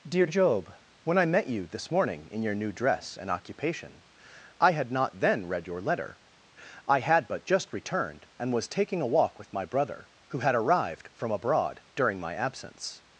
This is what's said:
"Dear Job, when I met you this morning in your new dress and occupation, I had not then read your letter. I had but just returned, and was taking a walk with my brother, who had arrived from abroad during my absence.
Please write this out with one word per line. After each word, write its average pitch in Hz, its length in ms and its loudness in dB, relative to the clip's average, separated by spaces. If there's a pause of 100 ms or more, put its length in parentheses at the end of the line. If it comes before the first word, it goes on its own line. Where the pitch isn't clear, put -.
"Dear 180 160 6
Job, 160 480 2 (300)
when 175 160 2
I 175 80 4
met 175 180 2
you 101 220 -4
this - 240 -8
morning 104 400 0
in 107 100 -4
your 107 140 0
new 104 160 -2
dress 110 480 -2
and 98 100 -8
occupation, - 720 -6 (580)
I 180 140 6
had 135 180 -2
not 127 300 -2
then 147 240 2
read 87 220 -4
your 87 120 -6
letter. 98 380 -4 (720)
I 135 120 6
had 160 280 2
but 92 160 -6
just 180 260 0
returned, 98 560 -6 (120)
and 127 120 -2
was 117 160 0
taking 190 360 -2
a 123 40 -2
walk 120 320 2
with - 140 -16
my 95 140 -4
brother, 127 420 -2 (200)
who 139 100 -6
had 127 160 2
arrived 117 580 0
from 117 180 -6
abroad 107 520 0 (120)
during 110 240 2
my 85 160 -6
absence. - 680 -6 (160)